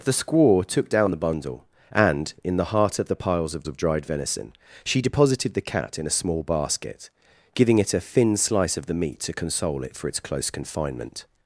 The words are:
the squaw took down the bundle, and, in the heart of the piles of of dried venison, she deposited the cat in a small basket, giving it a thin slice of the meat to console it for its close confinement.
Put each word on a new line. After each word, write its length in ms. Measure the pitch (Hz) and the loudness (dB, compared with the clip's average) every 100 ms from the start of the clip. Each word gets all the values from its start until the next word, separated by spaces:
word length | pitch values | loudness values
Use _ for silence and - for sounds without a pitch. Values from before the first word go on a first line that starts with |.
the 80 | - | 0
squaw 540 | 127 - 160 147 92 | -2 2 4 6 6
took 240 | 92 - - | 2 -2 0
down 220 | 110 101 | 2 2
the 60 | 82 | 0
bundle, 500 | 82 80 69 62 _ _ _ | -2 -2 -6 -12 _ _ _
and, 420 | 104 101 73 78 - | 4 4 4 -4 -6
in 120 | 90 92 | -4 -2
the 100 | 85 | 0
heart 340 | 107 104 - | 2 2 0
of 80 | 101 | -4
the 80 | 95 | -2
piles 380 | 98 87 80 | 0 -2 -2
of 100 | 82 78 | -6 -10
of 100 | 69 | -2
dried 280 | 82 78 | 0 0
venison, 480 | 73 73 71 - - _ _ - | -2 -6 -4 -6 -10 _ _ -12
she 180 | - 131 | -2 -2
deposited 520 | 127 143 143 131 110 | 0 4 4 4 0
the 60 | 98 | -4
cat 380 | - 98 65 - | -2 -4 -4 -6
in 80 | 76 | -4
a 40 | |
small 320 | - 92 82 | -2 0 -2
basket, 680 | 78 80 69 - 55 - - _ _ _ _ | 0 -2 -2 -4 -8 -14 -20 _ _ _ _
giving 240 | - 120 113 | 2 6 6
it 160 | 98 | 4
a 60 | 92 | -2
thin 360 | - 135 113 104 | 0 2 4 2
slice 400 | - 104 90 - | 0 0 0 -2
of 100 | 73 | -4
the 80 | |
meat 260 | 82 80 - | -4 -4 -4
to 120 | - | -10
console 520 | 80 85 - 87 69 | -6 -6 -4 -4 -4
it 120 | 64 - | -8 -8
for 120 | 73 | -8
its 120 | - | -8
close 300 | - 69 - | -6 -6 -6
confinement. 760 | - 71 82 73 64 57 - - _ | -8 -8 -4 -4 -6 -10 -14 -20 _